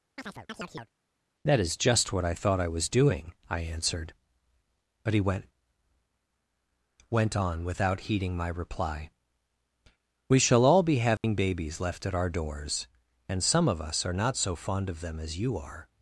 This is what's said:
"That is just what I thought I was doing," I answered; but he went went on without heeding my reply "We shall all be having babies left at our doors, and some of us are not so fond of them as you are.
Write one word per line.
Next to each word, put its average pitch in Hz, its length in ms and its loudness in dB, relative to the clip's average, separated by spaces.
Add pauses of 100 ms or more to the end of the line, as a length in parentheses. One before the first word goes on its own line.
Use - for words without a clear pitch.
(1400)
"That 147 160 4
is 85 160 0
just - 360 2
what 90 120 0
I 85 100 0
thought 95 260 0
I 87 80 0
was 82 200 -2
doing," 104 440 2 (160)
I 85 120 -4
answered; 82 520 -6 (920)
but 107 100 2
he 107 60 6
went 98 280 -2 (1600)
went 110 260 2
on 87 280 0
without 92 360 0
heeding 95 360 -2
my 85 120 -2
reply 80 640 -6 (1160)
"We 131 120 6
shall 120 240 6
all 165 180 8
be 156 160 2
having 113 380 2
babies 87 440 -2
left 87 260 -4
at 92 80 -2
our 90 140 0
doors, 76 600 -6 (400)
and 92 160 -2
some 165 240 4
of 85 120 0
us 78 240 -4
are 90 100 -2
not 113 220 0
so 90 200 -2
fond 95 340 -4
of 80 100 -8
them 80 200 -8
as 80 180 -8
you 113 180 -2
are. - 320 -12 (140)